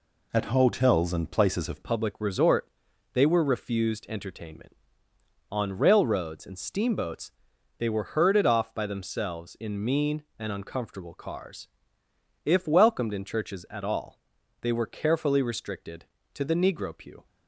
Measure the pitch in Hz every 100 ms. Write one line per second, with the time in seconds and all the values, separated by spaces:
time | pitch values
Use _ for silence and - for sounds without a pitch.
0 | _ _ _ 113 - 131 127 - 127 87
1 | 87 87 82 - 101 90 80 78 - 117
2 | 107 - 104 95 160 123 _ _ _ _
3 | _ - 151 170 147 123 - 113 113 107
4 | - 107 98 - 82 78 - _ _ _
5 | _ _ _ _ _ 104 101 95 147 214
6 | 135 98 82 80 - 95 - 190 240 147
7 | 87 82 - _ _ _ _ _ 117 107
8 | 98 156 180 202 156 117 110 - 104 98
9 | 95 - 101 85 85 - 110 101 110 143
10 | 147 151 _ _ 110 101 98 131 113 -
11 | 85 82 98 76 - - - _ _ _
12 | _ _ _ _ - 175 - 160 226 226
13 | 113 101 98 113 101 95 - 104 98 98
14 | - _ _ _ _ _ 120 117 113 -
15 | 151 160 143 139 123 113 - 95 - 82
16 | - _ _ - 139 170 185 165 92 -
17 | - - _ _